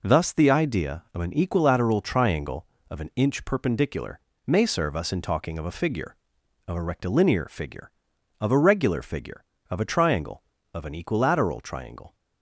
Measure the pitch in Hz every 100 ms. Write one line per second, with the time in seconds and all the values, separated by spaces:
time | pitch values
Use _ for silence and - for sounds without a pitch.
0 | 95 143 180 - 143 139 156 107 71 78
1 | _ 90 87 113 185 185 151 127 120 107
2 | - 127 120 78 71 65 _ _ _ -
3 | 147 - 139 - - 131 127 113 - -
4 | 58 - _ _ - 180 226 - 76 76
5 | 85 92 - 80 - 80 80 - 170 82
6 | - _ _ _ _ _ - 87 85 82
7 | 90 131 190 95 71 - 73 - - _
8 | _ _ _ _ 107 135 165 208 127 76
9 | - 78 60 - _ _ _ 90 113 -
10 | 165 104 73 - _ _ _ 85 76 80
11 | - 107 131 165 98 58 - 65 60 58
12 | - _ _ _